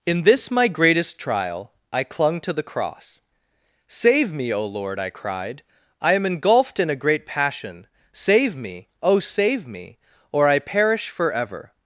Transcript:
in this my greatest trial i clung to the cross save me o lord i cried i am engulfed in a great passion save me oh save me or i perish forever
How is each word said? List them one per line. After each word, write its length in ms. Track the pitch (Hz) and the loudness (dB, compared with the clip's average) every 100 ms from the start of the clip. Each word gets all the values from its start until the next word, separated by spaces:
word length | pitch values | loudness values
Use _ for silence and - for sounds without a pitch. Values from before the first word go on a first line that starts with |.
in 200 | - 175 | 0 4
this 260 | 165 262 - | 6 4 4
my 180 | 247 240 | 2 0
greatest 520 | 156 165 165 170 - | 4 4 4 0 -6
trial 540 | 139 104 92 87 104 _ _ | -4 -2 -2 -6 -10 _ _
i 100 | 127 | -6
clung 380 | 135 - 156 170 | -6 0 0 0
to 120 | 185 | -6
the 100 | 156 | -6
cross 580 | - - 92 - - - _ _ _ _ _ _ _ | -6 -6 -6 -8 -16 -18 _ _ _ _ _ _ _
save 460 | - 233 277 240 | 2 4 4 0
me 180 | 151 120 | -2 -2
o 140 | 104 | -2
lord 320 | 107 101 98 98 | -2 -4 -6 -6
i 120 | 95 | -8
cried 500 | - 104 92 98 139 _ _ _ _ | -8 -8 -6 -8 -12 _ _ _ _
i 120 | 160 | 2
am 120 | 196 | 2
engulfed 540 | 196 175 185 240 262 - | 0 0 4 4 4 -2
in 100 | 165 | -2
a 60 | |
great 320 | 139 143 151 - | 0 0 -2 -4
passion 580 | 147 143 - 107 85 - _ _ | -4 -4 -4 -12 -16 -20 _ _
save 440 | - - 214 269 | -4 2 2 2
me 340 | 139 107 90 - _ | -4 -10 -12 -18 _
oh 160 | 175 196 | 2 2
save 480 | - - 202 262 127 | 2 0 0 -2 -8
me 320 | 92 90 107 _ _ _ | -14 -14 -20 _ _ _
or 160 | 147 147 | 2 4
i 100 | 143 | 4
perish 500 | - 202 214 220 - | 0 0 0 0 -4
forever 640 | - 165 101 110 87 - _ | -4 -2 -2 -6 -10 -16 _